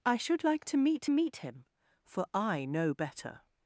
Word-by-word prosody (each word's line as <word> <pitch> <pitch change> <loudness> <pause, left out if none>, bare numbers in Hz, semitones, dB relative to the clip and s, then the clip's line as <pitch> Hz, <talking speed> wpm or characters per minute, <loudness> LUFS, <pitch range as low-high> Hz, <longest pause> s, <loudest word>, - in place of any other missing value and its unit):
I 245 0 +4
should 330 +7 0
like 310 -1 +2
to 295 - 0
meet 290 +1 +3
meet 310 +2 +2
him, 130 -2 -12 0.4
for 185 - -4
I 195 -8 0
know 155 +2 0
better. 150 -1 -8
220 Hz, 180 wpm, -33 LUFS, -, 0.4 s, I